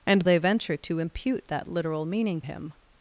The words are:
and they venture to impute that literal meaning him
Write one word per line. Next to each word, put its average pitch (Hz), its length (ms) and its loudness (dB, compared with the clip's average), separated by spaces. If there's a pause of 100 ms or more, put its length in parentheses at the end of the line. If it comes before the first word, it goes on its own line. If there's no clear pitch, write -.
and 196 220 4
they 175 140 6
venture 180 400 0
to 165 220 -4
impute 185 500 -4
that - 180 -4
literal 160 380 -2
meaning 185 360 -2
him 156 320 -10 (280)